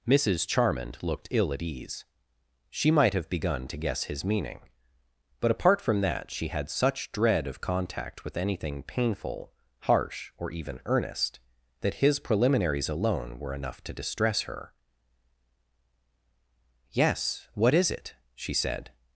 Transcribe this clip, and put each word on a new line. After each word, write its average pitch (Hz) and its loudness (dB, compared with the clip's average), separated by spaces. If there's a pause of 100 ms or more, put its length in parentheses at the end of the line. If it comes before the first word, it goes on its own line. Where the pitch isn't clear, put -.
Missus 120 2
Charmond 67 0
looked 82 -2
ill 95 2
at 67 -4
ease. 76 -8 (640)
She - 2
might 139 6
have 90 -2
begun 78 -2
to - -8
guess 76 -2
his 71 -6
meaning; 92 -2 (760)
but 117 2
apart 196 6
from 104 2
that, 90 -2
she - -4
had 73 -4
such - 0
dread 104 2
of 67 -8
contact - -4
with - -8
anything 87 -2
painful, 76 -4 (280)
harsh, - 0
or 85 -4
even 78 -6
earnest, - -2 (420)
that 101 0
his 120 4
preliminaries 101 2
alone 76 -2
were 69 -6
enough 67 -6
to - -8
distress - -2
her. - -10 (2250)
"Yes, - -2
what 117 4
is 180 4
it?" - -8 (180)
she - -6
said. - -4 (240)